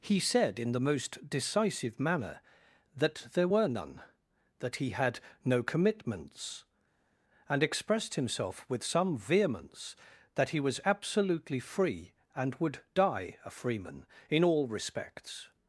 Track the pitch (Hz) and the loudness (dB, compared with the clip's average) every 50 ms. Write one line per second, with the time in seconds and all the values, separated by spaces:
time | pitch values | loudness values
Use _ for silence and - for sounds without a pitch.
0 | - - 208 185 - - - 247 220 123 - 117 117 120 120 123 127 143 151 135 | 2 2 2 2 2 2 4 4 2 2 0 -2 -2 0 0 2 2 2 2 0
1 | - - - - - 143 - 139 - - - 208 220 202 - - - 117 - - | -2 -6 -10 -14 -10 -4 -4 -4 -4 0 2 2 2 2 0 -2 -6 -6 -4 -2
2 | 131 160 180 156 107 80 73 - _ - - _ _ _ _ _ _ _ _ 135 | 0 0 0 0 -2 -6 -10 -14 _ -20 -20 _ _ _ _ _ _ _ _ 0
3 | 151 156 - - - - - 180 180 180 202 220 220 160 120 104 78 69 65 - | 0 0 0 -4 -16 -2 0 2 2 4 4 4 4 2 0 -2 -6 -8 -12 -16
4 | - - _ _ _ _ _ _ _ _ _ _ - 123 - - 139 123 95 101 | -18 -20 _ _ _ _ _ _ _ _ _ _ -6 -6 -4 -2 -4 -2 0 2
5 | 135 123 113 - - - - _ _ 127 127 123 117 - - 160 180 214 220 214 | 0 0 0 -2 -14 -18 -20 _ _ 2 2 2 2 2 2 4 4 4 2 0
6 | - - 104 87 73 - _ - - - - - - _ _ _ _ _ _ _ | -6 -6 -6 -6 -8 -14 _ -12 -12 -12 -12 -14 -18 _ _ _ _ _ _ _
7 | _ _ _ _ _ _ _ _ _ - 143 139 156 147 - - - - 214 220 | _ _ _ _ _ _ _ _ _ 0 2 2 2 2 0 -6 0 0 0 0
8 | 214 - - 165 131 113 - - 110 92 - - - _ 127 117 - - - 170 | 0 -4 -2 -2 -2 -2 -2 -2 -4 -4 -4 -10 -6 _ -4 -4 -4 0 2 2
9 | 185 190 160 113 95 - 165 202 208 165 113 82 69 - - - - - - - | 2 2 0 -2 0 2 4 4 4 4 0 -4 -8 -14 -16 -14 -14 -14 -14 -16
10 | - - - - _ _ _ - 135 - - 151 139 139 123 - - 196 202 202 | -20 -20 -20 -20 _ _ _ 0 0 2 2 0 0 0 -2 0 0 0 0 0
11 | - - - 214 202 190 170 160 - - 143 127 - - - - 190 160 104 82 | -2 -2 0 2 2 2 0 -2 -2 -4 -6 -6 -4 -4 0 0 0 0 0 -6
12 | 78 - _ _ _ _ _ 139 131 135 127 - 165 160 131 - _ _ _ 190 | -10 -16 _ _ _ _ _ -2 -2 -2 -2 -2 -2 -2 -2 -6 _ _ _ 2
13 | 190 190 127 98 92 85 - - - 95 - - - 123 117 104 90 76 69 67 | 2 4 2 -2 -6 -8 -12 -14 -16 -14 -14 -6 -4 -2 -2 -2 -4 -8 -12 -14
14 | - _ - - - _ 151 156 175 175 165 151 143 120 107 98 - - _ - | -16 _ -20 -20 -4 _ 2 4 4 4 4 2 0 -2 -4 -6 -6 -6 _ -8
15 | - - _ - _ - - - - - _ _ _ | -8 -8 _ -18 _ -14 -14 -14 -16 -18 _ _ _